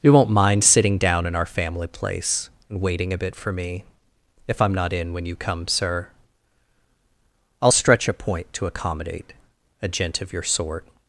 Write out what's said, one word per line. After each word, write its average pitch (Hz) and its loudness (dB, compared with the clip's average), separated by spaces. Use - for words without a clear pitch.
You 143 10
won't 127 8
mind 101 4
sitting 101 4
down 87 2
in 85 -4
our 85 0
family 85 -6
place - -6
and 98 -6
waiting 92 -2
a 90 -4
bit 92 -6
for - -8
me, 90 -8
if - -4
I'm 101 2
not 90 -2
in 85 -4
when 87 -6
you 85 -6
come, 85 -8
sir? 87 -4
I'll 123 6
stretch - 4
a 104 -2
point - -6
to - -6
accommodate 82 -8
a 98 -4
gent 87 -4
of 92 -12
your 90 -6
sort. 80 -6